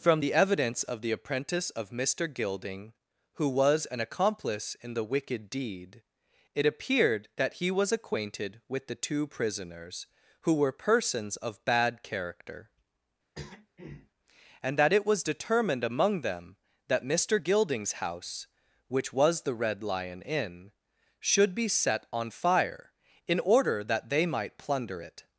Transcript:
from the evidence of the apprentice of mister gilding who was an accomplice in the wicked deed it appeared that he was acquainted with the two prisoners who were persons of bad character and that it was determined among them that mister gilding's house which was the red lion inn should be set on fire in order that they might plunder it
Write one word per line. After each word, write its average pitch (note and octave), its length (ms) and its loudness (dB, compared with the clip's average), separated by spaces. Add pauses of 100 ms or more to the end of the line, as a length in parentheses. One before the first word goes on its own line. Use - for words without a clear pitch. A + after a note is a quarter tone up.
from D#3+ 200 6
the C#3+ 140 0
evidence D3 520 2
of A#2 160 -6
the A#2 100 0
apprentice C#3 600 -4
of A2 200 -8
mister C3+ 380 -2
gilding G2+ 640 -6 (400)
who D3 160 0
was C#3 380 4
an B2 120 -6
accomplice A#2+ 840 -2
in A#2+ 120 -10
the A2+ 100 -2
wicked A2 480 -4
deed G2+ 520 -8 (520)
it D3 100 2
appeared D3 720 2
that C3 200 0
he F3 140 -2
was F#3+ 220 2
acquainted G#2+ 760 -4
with C3 180 -4
the A#2+ 80 -6
two D3 320 -2
prisoners F2+ 800 -6 (360)
who E3 120 4
were C#3+ 160 4
persons C3 640 0
of A2 300 -8
bad A#2+ 380 2
character F2 680 -8 (1900)
and C#3 160 -2
that D3+ 120 8
it G3+ 140 4
was G#3 180 2
determined E3 600 0
among D3 400 0
them F2+ 340 -6 (300)
that B2 180 2
mister E3+ 320 2
gilding's D#3+ 640 0
house - 480 -8 (400)
which C3 260 -2
was D#3 280 4
the C3+ 140 -2
red G#2+ 280 -2
lion F#2 400 -4
inn G2+ 480 -6 (480)
should G3 340 2
be A3+ 140 -2
set - 460 0
on A#2 180 -2
fire E3+ 640 0 (340)
in - 140 2
order F3+ 420 4
that A2 260 -2
they D3+ 160 2
might A#2+ 320 -2
plunder G#2 460 -4
it D#2+ 240 -14 (140)